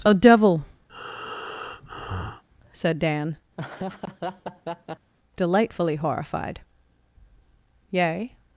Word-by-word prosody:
'A 210 0 +8
Devil!' 210 -7 +8 2.1
said 165 -4 -1
Dan, 155 -1 -1 2.0
delightfully 180 -4 +1
horrified. 155 -3 -4 1.3
'Yea. 180 +6 0
175 Hz, 50 wpm, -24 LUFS, 155-205 Hz, 2.1 s, A